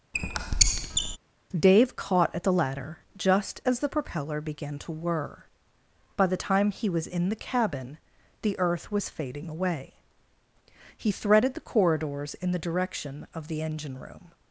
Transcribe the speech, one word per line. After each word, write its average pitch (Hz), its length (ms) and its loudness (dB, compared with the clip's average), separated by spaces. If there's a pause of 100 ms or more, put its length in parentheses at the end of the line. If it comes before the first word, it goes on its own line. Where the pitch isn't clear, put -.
(1600)
Dave 190 400 6
caught - 360 0
at 170 100 -4
the 190 80 2
ladder 151 480 -2 (180)
just 190 480 0
as 254 140 2
the 285 100 0
propeller 151 500 -2
began 147 380 -6
to - 140 -8
whir. 160 520 -2 (720)
By 196 100 4
the 180 120 0
time 202 340 2
he - 160 -2
was 165 180 0
in 175 220 0
the 214 80 0
cabin 151 640 -2 (440)
the 208 160 0
earth 175 320 0
was 202 200 -2
fading 143 400 -6
away. 165 440 -4 (1040)
He 214 140 0
threaded 214 420 4
the - 140 -10
corridors 156 680 2
in 180 160 -2
the 180 60 -2
direction 165 760 -4
of 151 140 -8
the 156 140 -4
engine 151 360 -4
room. - 340 -14 (180)